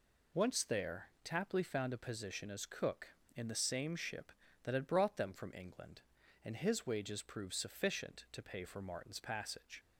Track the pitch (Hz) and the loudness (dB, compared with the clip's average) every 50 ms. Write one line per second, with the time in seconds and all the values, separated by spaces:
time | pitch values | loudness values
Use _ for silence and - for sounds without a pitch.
0 | _ _ _ _ _ _ - 160 208 254 - - - - 120 101 92 82 85 92 | _ _ _ _ _ _ 2 4 4 4 4 0 0 2 2 2 2 0 -2 -6
1 | - - _ _ _ - 165 170 202 - - 185 175 - - 139 131 127 127 117 | -8 -12 _ _ _ -2 0 0 0 4 2 2 2 4 2 2 2 2 0 -2
2 | - - 117 107 107 95 - - - 104 101 101 - - - - - 135 90 _ | -2 -4 -4 -2 -4 -4 -4 -4 -4 -4 -6 -6 -6 -8 -2 2 2 2 2 _
3 | - - - _ _ - - - 120 113 110 - - - 127 127 143 156 170 165 | -8 -16 -16 _ _ -12 -6 -4 -4 0 2 2 2 4 2 2 0 0 0 -2
4 | - - - - - - - _ - - - _ - 120 123 131 139 - 165 185 | -2 -2 -4 -6 -10 -12 -20 _ -20 -20 -20 _ -2 2 2 2 4 6 6 6
5 | 196 208 - - 107 95 92 - - 95 - - 92 90 - - 80 - - - | 6 6 4 0 0 0 0 -6 -8 -6 -6 -8 -10 -8 -10 -12 -12 -12 -14 -16
6 | - _ - _ - - - _ - 113 113 110 151 208 233 214 - 131 113 104 | -18 _ -20 _ -20 -20 -20 _ -6 -6 -4 2 2 2 2 2 0 0 0 0
7 | 101 104 107 101 - - - 113 101 92 - - - - - - - 196 - - | 0 -2 -4 -4 -6 -6 -6 -6 -4 -2 -2 -2 -4 -4 0 2 4 4 4 2
8 | - - - - - _ - - - - - 98 90 - - 101 98 92 87 85 | -4 -6 -10 -14 -16 _ -12 -12 -10 -6 -6 -6 -6 -4 -6 -6 -4 -4 -4 -6
9 | - - 104 - - - 113 107 101 - - - - _ - - _ _ _ | -6 -6 -10 -8 -4 -2 -2 -2 -2 -4 -8 -8 -10 _ -16 -16 _ _ _